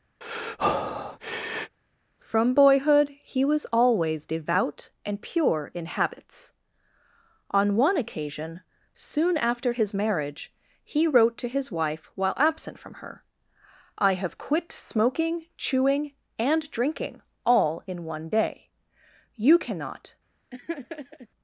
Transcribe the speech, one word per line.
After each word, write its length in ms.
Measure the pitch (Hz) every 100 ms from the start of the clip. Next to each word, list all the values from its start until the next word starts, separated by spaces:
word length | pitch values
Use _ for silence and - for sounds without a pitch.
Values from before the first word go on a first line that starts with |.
| _ _ - - - - - - - - - - - - - - - _ _ _ _ _
From 340 | _ 220 233
boyhood 640 | 262 277 269 285 294 294 -
he 220 | - 254
was 200 | 277 302 -
always 540 | 233 247 214 160 156
devout 680 | - 165 156 170 262 - - _
and 160 | - 202
pure 500 | - 339 294 156 147
in 120 | 175
habits. 680 | 165 - 175 - _ - - _ _ _ _ _ _ _ _ _ _
On 260 | 196 202 202
one 200 | 294 392
occasion, 640 | 226 - 151 147 160 165 _ _ _
soon 440 | - - 294 349 349
after 360 | 233 240 247
his 220 | 240 202
marriage, 600 | 196 214 180 143 143 - _ _ _
he 240 | _ 294 330
wrote 300 | 269 233 233
to 120 | 240
his 220 | 262 262
wife 400 | 165 156 156 -
while 200 | - 190 -
absent 420 | 311 311 - -
from 160 | -
her: 280 | - - - _ _ _ _ _ - _ -
"I 160 | 202
have 240 | 185 175 -
quit 340 | - 311 339
smoking, 720 | - - 214 233 262 330 339 320 -
chewing, 560 | - 262 269 285 294 _ _ -
and 320 | 247 320 311
drinking 500 | - 269 311 165 - _ _
all 380 | - 240 156 165 -
in 160 | 175
one 280 | 165 156 160
day. 420 | 220 170 - _ _ _ _ _ _ _
You 240 | - 220 339
cannot 560 | 285 180 139 - - _ _ _ _ 254 - 330 - 320 262 - 233 _